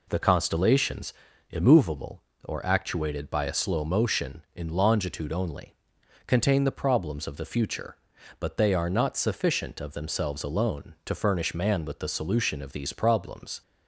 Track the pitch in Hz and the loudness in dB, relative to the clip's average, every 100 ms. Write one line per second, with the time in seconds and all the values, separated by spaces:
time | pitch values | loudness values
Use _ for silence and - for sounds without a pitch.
0 | _ 85 - 90 - 82 98 139 - - | _ 0 4 4 2 2 4 4 0 -6
1 | - - - _ _ - 95 156 95 71 | -10 -14 -20 _ _ 2 8 8 8 -4
2 | - - _ _ - 78 85 95 - 85 | -8 -12 _ _ -6 -4 0 0 0 -2
3 | 76 73 71 76 71 - - 82 76 92 | -2 -4 -4 -2 -2 -2 -2 0 2 2
4 | 117 - 69 65 _ - 82 85 104 113 | 2 0 -4 -8 _ -8 -4 2 4 4
5 | 90 - 76 90 90 73 - _ _ _ | 0 -6 -4 -2 -4 -6 -12 _ _ _
6 | _ _ - 123 139 139 139 - 139 123 | _ _ 0 2 4 2 2 0 0 2
7 | 82 73 80 78 80 117 110 - 50 - | 0 -6 -8 -8 -4 0 0 -2 -10 -18
8 | _ _ - - 80 - 107 90 85 98 | _ _ -20 -6 -4 2 2 4 2 0
9 | 131 - - - 175 - 65 - 73 - | 0 0 -4 0 0 0 -6 -8 -8 -6
10 | 78 - 78 71 73 82 117 73 73 - | -6 -2 -4 -4 -2 0 0 -2 -10 -18
11 | - 95 104 92 80 85 98 95 78 - | -8 0 0 0 -2 -2 0 0 -2 -6
12 | 76 - 80 117 - 71 69 73 69 - | -6 -4 0 0 0 -4 -6 -6 -8 -2
13 | 113 113 92 - - - _ _ | 2 2 -2 -12 -12 -14 _ _